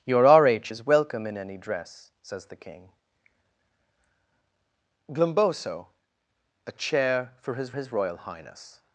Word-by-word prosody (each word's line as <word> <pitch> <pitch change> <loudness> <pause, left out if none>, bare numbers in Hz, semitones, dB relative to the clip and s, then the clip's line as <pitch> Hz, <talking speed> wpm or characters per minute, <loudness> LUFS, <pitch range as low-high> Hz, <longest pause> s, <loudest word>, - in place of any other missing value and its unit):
"Your 125 -1 +3
R 155 0 +9
H 110 0 -1
is 115 +2 -13
welcome 150 -7 +1
in 105 -1 -9
any 95 0 -12
dress," 95 -3 -11
says - - -13
the - - -19
King. 90 +1 -21 2.2
"Glumboso, 170 +4 -1 0.8
a - - -11
chair 130 -1 -2
for 125 - -8
his 130 0 -9
his 135 -2 -10
Royal 95 -5 -3
Highness." - - -17
125 Hz, 130 wpm, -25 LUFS, 105-145 Hz, 2.2 s, R